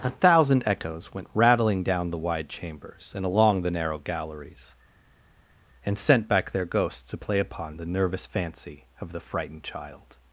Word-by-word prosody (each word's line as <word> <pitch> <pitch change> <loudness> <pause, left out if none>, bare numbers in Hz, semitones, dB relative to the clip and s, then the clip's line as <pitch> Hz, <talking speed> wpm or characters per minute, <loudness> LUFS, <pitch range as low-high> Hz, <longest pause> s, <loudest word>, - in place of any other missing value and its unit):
A 125 - 0
thousand 145 -3 +6
echoes 80 -5 -3
went 95 -1 -9
rattling 110 -4 +5
down 90 -1 -1
the 85 - -5
wide 80 -2 -3
chambers 80 -4 -12
and 95 - -5
along 100 +1 +4
the 90 - -1
narrow 80 -3 -3
galleries, 75 -5 -9 1.1
and 100 0 -2
sent 110 +1 +5
back 95 -4 +2
their 95 -2 -2
ghosts 60 -6 -2
to - - -7
play 100 -1 -2
upon 85 -5 -5
the 85 - -9
nervous 95 +1 -1
fancy 85 -2 -7
of - - -10
the - - -7
frightened 80 +1 -7
child. - - -12
90 Hz, 170 wpm, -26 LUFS, 80-105 Hz, 1.1 s, thousand